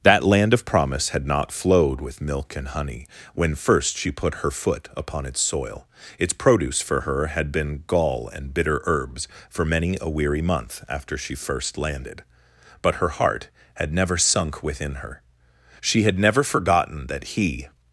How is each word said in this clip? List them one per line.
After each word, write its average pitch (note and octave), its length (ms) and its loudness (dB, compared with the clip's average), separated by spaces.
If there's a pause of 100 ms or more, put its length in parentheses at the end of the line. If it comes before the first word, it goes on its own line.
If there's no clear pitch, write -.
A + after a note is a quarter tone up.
That G2 200 8
land G2+ 280 6
of A#2 140 4
promise C#2 440 0
had C2+ 180 -4
not C#2+ 240 0
flowed D#2 500 4
with - 200 -10
milk C#2+ 340 -6
and C2+ 140 -8
honey C2+ 360 -8 (300)
when E2 180 2
first D#2+ 440 2
she - 140 -4
put - 300 -4
her - 80 0
foot - 480 -4
upon C#2+ 300 -8
its C2 120 -6
soil; - 480 -4 (300)
its F2 160 0
produce F2 480 4
for C2+ 200 -2
her C#2+ 260 -2
had D2+ 240 -4
been D2 340 -4
gall C#2 420 0
and C2+ 260 -12
bitter D2+ 340 0
herbs C2 400 -4 (200)
for - 160 -4
many E2 380 0
a E2 80 -4
weary D2+ 320 0
month D#2+ 480 -4
after C#2 280 -8
she - 180 -8
first - 420 -6
landed. C#2 460 -8 (580)
But E2+ 140 2
her F2 140 0
heart - 400 -2 (260)
had D#2 180 -4
never F2+ 240 2
sunk E2 460 0
within C#2+ 420 -6
her. - 160 -14 (580)
She - 240 2
had G2+ 120 4
never G#2+ 280 4
forgotten E2+ 640 2
that C#2+ 160 -8 (100)
he C#2 320 -2 (260)